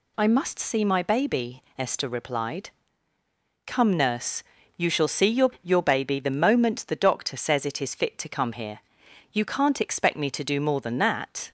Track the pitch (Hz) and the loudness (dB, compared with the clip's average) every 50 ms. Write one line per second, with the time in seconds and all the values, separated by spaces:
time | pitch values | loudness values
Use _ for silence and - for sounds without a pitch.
0 | _ _ _ - 214 214 226 262 339 - - - - - - 220 214 202 190 180 | _ _ _ 0 2 4 4 2 2 -2 -8 -8 -8 -4 -2 0 2 2 2 0
1 | 175 - 214 254 277 247 - 131 120 120 123 - _ _ _ - 131 117 - - | 2 0 0 0 0 0 -2 -2 -4 -6 -10 -14 _ _ _ -8 -6 -6 -4 -6
2 | - 123 120 120 - - 123 117 113 113 143 185 - - _ _ _ _ _ _ | -4 -4 -4 -6 -6 -4 -4 -2 -2 -2 -6 -8 -12 -14 _ _ _ _ _ _
3 | _ _ _ _ _ _ _ _ _ _ _ _ _ - - - 233 214 185 165 | _ _ _ _ _ _ _ _ _ _ _ _ _ -6 0 2 4 4 4 4
4 | 143 127 120 120 - - - - - _ _ _ _ _ _ - 170 170 - - | 2 2 0 -2 -6 -8 -8 -10 -14 _ _ _ _ _ _ -2 -2 0 2 2
5 | 156 - - - 190 214 233 254 262 254 - - _ 175 180 180 170 156 135 135 | 0 0 2 2 2 2 4 4 2 2 0 -4 _ 2 2 4 4 4 2 2
6 | 135 127 139 139 127 135 135 143 160 190 233 240 233 233 - - - - 165 - | 2 -2 -2 -2 -2 -2 0 4 4 4 6 6 4 2 0 -4 -6 -6 -2 4
7 | - 196 - - - - - - - - 151 143 - 143 - - 139 127 - - | 4 4 4 4 -4 -8 -8 -6 -2 0 0 0 0 -4 -4 -4 -6 -6 -2 -4
8 | 160 - _ - - 156 - - 131 120 113 120 113 107 104 104 _ _ _ _ | -4 -4 _ -10 -12 -8 -4 -2 -2 -2 -4 -6 -8 -8 -10 -12 _ _ _ _
9 | _ - - - _ _ _ 208 214 - - - 277 294 262 - - - - - | _ -20 -20 -20 _ _ _ -2 -2 -2 0 2 2 2 2 0 -2 -4 -2 0
10 | - 185 - - 147 139 - - 139 139 143 143 147 151 147 139 117 117 117 131 | 0 0 0 0 -4 -4 -4 -4 -4 -2 0 0 0 0 0 -2 -2 -4 -2 0
11 | 190 226 151 104 - _ _ - - - | 0 0 0 -4 -8 _ _ -14 -14 -12